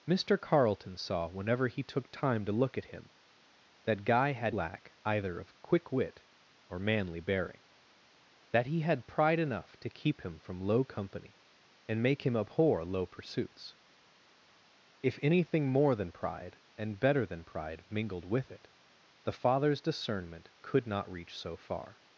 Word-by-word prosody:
Mister 185 Hz, +5 st, +4 dB
Carleton 110 Hz, -, +3 dB
saw, 85 Hz, -2 st, -2 dB
whenever 115 Hz, +9 st, +1 dB
he 140 Hz, +3 st, -5 dB
took 135 Hz, 0 st, -5 dB
time 125 Hz, -7 st, 0 dB
to 105 Hz, -, -1 dB
look 130 Hz, +5 st, +2 dB
at -, -, -4 dB
him, -, -, -16 dB, 0.7 s
that 110 Hz, -3 st, 0 dB
Guy 125 Hz, +6 st, +5 dB
had 115 Hz, -5 st, -1 dB
lack 100 Hz, -7 st, -5 dB
either 105 Hz, -5 st, 0 dB
of -, -, -16 dB
quick -, -, +1 dB
wit -, -, -1 dB, 0.4 s
or 90 Hz, -, -8 dB
manly 95 Hz, -5 st, 0 dB
bearing; 95 Hz, 0 st, -1 dB, 0.9 s
that 120 Hz, +1 st, +5 dB
he 160 Hz, +5 st, 0 dB
had 155 Hz, -7 st, +1 dB
pride 155 Hz, +1 st, +4 dB
enough 135 Hz, -, -2 dB
to -, -, -7 dB
keep 150 Hz, -1 st, -1 dB
him 85 Hz, -4 st, -9 dB
from 90 Hz, +4 st, -11 dB
low 105 Hz, +7 st, +3 dB
company 105 Hz, -6 st, -10 dB, 0.5 s
and 110 Hz, 0 st, -1 dB
make 135 Hz, +3 st, +3 dB
him 135 Hz, -4 st, +2 dB
abhor 130 Hz, -, +3 dB
low 90 Hz, +1 st, -2 dB
pursuits; 90 Hz, -, -8 dB, 1.3 s
if 130 Hz, -, +1 dB
anything 160 Hz, -1 st, +4 dB
more 135 Hz, 0 st, +6 dB
than 100 Hz, -6 st, -4 dB
pride -, -, -8 dB
and 105 Hz, -2 st, -6 dB
better 135 Hz, -2 st, +4 dB
than 85 Hz, -1 st, -10 dB
pride 80 Hz, +1 st, -9 dB
mingled 105 Hz, -5 st, -4 dB
with 125 Hz, +7 st, -1 dB
it, -, -, -18 dB, 0.5 s
the -, -, -2 dB
father's 140 Hz, +3 st, +3 dB
discernment 95 Hz, -, -4 dB
could 135 Hz, -3 st, +2 dB
not 100 Hz, -2 st, -2 dB
reach 90 Hz, -2 st, -11 dB
so -, -, -7 dB
far. -, -, -9 dB
110 Hz, 160 wpm, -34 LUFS, 95-140 Hz, 1.3 s, more